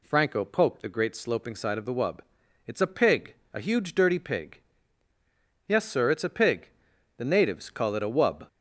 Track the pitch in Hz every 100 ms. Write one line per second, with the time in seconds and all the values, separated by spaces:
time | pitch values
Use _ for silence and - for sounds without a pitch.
0 | _ 147 147 110 98 - 156 - 107 101
1 | 110 - - 117 120 104 110 104 107 127
2 | 101 76 _ _ _ _ - - 185 -
3 | 233 127 - _ _ 107 135 240 175 -
4 | 185 180 - 104 78 - _ _ _ _
5 | _ _ _ _ _ _ - 220 - 135
6 | 120 156 180 - 208 95 - _ _ _
7 | _ - 127 190 147 85 - - 110 104
8 | 104 131 123 76 - _